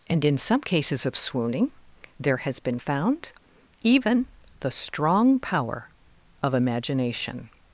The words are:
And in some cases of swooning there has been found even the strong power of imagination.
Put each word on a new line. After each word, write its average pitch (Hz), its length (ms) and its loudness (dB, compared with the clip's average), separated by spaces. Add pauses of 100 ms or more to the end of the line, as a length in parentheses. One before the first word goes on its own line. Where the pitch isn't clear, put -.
And 147 180 2
in 143 120 4
some 240 240 0
cases 147 440 -2
of 135 100 -2
swooning 127 560 -2 (480)
there 135 180 2
has 131 220 -6
been 123 200 -2
found 156 580 -2 (500)
even 247 440 4 (340)
the 131 100 -2
strong 208 680 2
power 127 520 -4 (520)
of 135 120 0
imagination. 123 960 -2 (220)